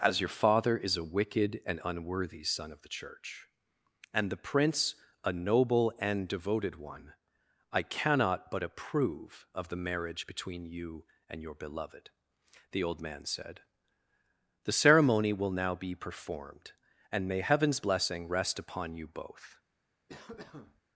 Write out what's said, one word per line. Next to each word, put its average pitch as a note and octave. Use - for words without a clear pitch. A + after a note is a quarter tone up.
"As F#2
your F#2+
father A2+
is F#2+
a E2
wicked G#2
and E2+
unworthy F2
son D#2
of D2+
the -
church, -
and G#2
the F#2
prince D3+
a F#2+
noble A2+
and G2+
devoted G2
one, D2
I F#2+
cannot A2+
but F#2
approve -
of F2+
the F2
marriage F2
between F2
you E2
and D#2+
your D#2
beloved," D2+
the F#2+
old E2
man D2
said. -
"The -
ceremony B2+
will G2
now F#2
be F2+
performed, -
and F#2+
may F#2+
heaven's C#3+
blessing F2+
rest F2+
upon E2+
you D#2+
both." -